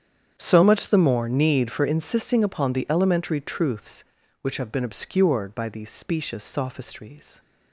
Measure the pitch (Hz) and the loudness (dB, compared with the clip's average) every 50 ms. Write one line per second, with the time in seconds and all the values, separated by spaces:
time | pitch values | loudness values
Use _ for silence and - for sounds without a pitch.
0 | _ _ _ _ _ _ _ _ - - - 170 175 208 214 208 - - - 190 | _ _ _ _ _ _ _ _ 0 6 6 8 8 8 6 4 2 2 4 4
1 | 170 143 123 120 117 117 123 135 151 160 147 135 123 110 - - 147 - 156 160 | 6 4 2 2 0 0 0 2 2 2 4 2 0 0 0 -2 0 0 0 -2
2 | - - - 226 - - 247 233 214 196 - - 143 127 123 131 - - 151 175 | -2 -2 -4 -2 0 0 2 2 2 0 0 -2 -2 0 0 -2 -2 0 0 2
3 | 190 190 180 170 170 - 165 147 - - - - 170 143 113 107 - - - - | 2 2 2 0 0 -2 -4 -4 -4 -8 -4 -2 -2 -2 -2 -6 -10 -16 -18 -18
4 | - _ _ _ _ _ _ _ - 135 - - 127 113 - 135 123 113 - - | -18 _ _ _ _ _ _ _ -8 -6 -4 -4 -8 -4 -4 -4 -4 -4 -6 -10
5 | - _ - 185 190 175 139 110 98 98 - 110 113 113 104 110 107 - - - | -12 _ 0 2 4 4 2 0 -2 -6 -6 -6 -6 -6 -6 -10 -12 -12 -14 -16
6 | - - 170 160 151 - - 104 - - - 147 131 131 - - 117 - - - | -6 -4 -4 -4 -4 -6 -8 -8 -10 -6 -6 -4 -6 -4 -8 -10 -12 -12 -14 -16
7 | 110 110 147 147 - - - - _ _ _ _ _ _ | -16 -18 -18 -18 -18 -20 -20 -20 _ _ _ _ _ _